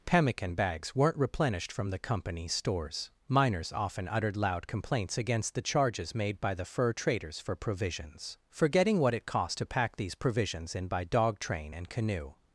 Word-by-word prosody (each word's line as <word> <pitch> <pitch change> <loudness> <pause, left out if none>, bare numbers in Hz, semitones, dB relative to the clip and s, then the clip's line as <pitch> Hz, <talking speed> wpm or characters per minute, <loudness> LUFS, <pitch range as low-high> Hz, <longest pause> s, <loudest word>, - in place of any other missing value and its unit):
Pemmican 120 - +4
bags 90 -5 -1
weren't 145 +4 +4
replenished 135 - +1
from 100 - -3
the 95 -1 -4
company's 85 -8 -3
stores. - - -2 0.2
Miners 130 -11 +4
often 90 - -3
uttered 110 -1 0
loud 95 -4 0
complaints 110 - -2
against 115 -3 0
the 125 - -1
charges 125 - +1
made 105 -3 -2
by 100 - 0
the 90 -1 -6
fur 120 +3 +1
traders 95 -8 -1
for - - -4
provisions, 80 -6 -5
forgetting 185 +6 +5
what 125 -5 +5
it 115 - -3
cost - - -1
to - - -2
pack - - 0
these - - -4
provisions 80 +1 -1
in 90 0 -4
by 90 -1 -2
dog 110 +4 +3
train 75 -4 -5
and 85 +2 -10
canoe. 100 - -3
100 Hz, 175 wpm, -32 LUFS, 90-125 Hz, 0.2 s, forgetting